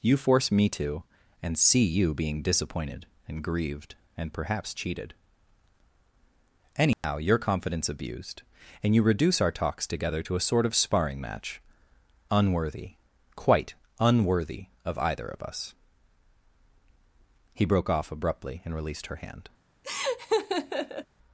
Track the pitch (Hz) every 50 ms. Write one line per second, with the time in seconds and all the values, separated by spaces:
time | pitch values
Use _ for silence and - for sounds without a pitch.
0 | - 110 135 135 - 135 127 127 - - 104 101 104 101 - - 76 73 73 80
1 | - _ _ _ _ _ _ _ - 85 82 - - - - 127 117 87 80 98
2 | 95 80 76 76 80 76 76 76 73 92 90 - 76 - - 85 78 69 60 -
3 | - _ _ _ _ - 80 78 76 82 82 85 82 73 71 71 - _ - _
4 | _ _ _ - 85 80 - - 78 85 107 104 - - - - - 87 82 -
5 | - - - _ _ _ _ _ _ _ _ _ _ _ _ _ _ _ _ _
6 | _ _ _ _ _ _ _ _ _ _ _ _ _ _ _ - 147 156 117 _
7 | - 76 73 76 80 90 113 117 - - 98 90 - 90 85 82 - - 76 67
8 | - 60 57 60 - - - - - _ _ _ - - - - - 104 107 113
9 | 107 113 107 101 147 180 180 - 98 85 - - 85 76 - - - - 87 76
10 | 78 82 76 80 80 - 92 87 - - 120 117 113 117 110 - - - - 92
11 | 80 71 67 69 65 55 52 55 - - - - _ - _ _ _ _ _ _
12 | _ _ _ _ _ _ 104 104 101 98 90 85 80 76 71 - 71 - - _
13 | _ _ _ _ _ _ _ - - - 117 80 - - - _ _ _ _ -
14 | 113 117 123 120 104 87 92 87 82 - 62 - - _ _ _ _ 90 80 64
15 | 71 82 78 - 58 - - - - - - - - - - _ _ _ _ _
16 | _ _ _ _ _ _ _ _ _ _ _ _ _ _ _ _ _ _ _ _
17 | _ _ _ _ _ _ _ _ _ _ _ - 107 82 101 90 85 - 85 78
18 | 80 - 78 78 80 85 80 _ - 67 67 85 - 87 80 78 78 78 76 -
19 | - - - - - - - - - - _ _ _ _ _ _ _ 539 - -
20 | - 571 480 - - - 440 415 - - 403 349 - - - 269 - - - -
21 | - _ _ _ _ _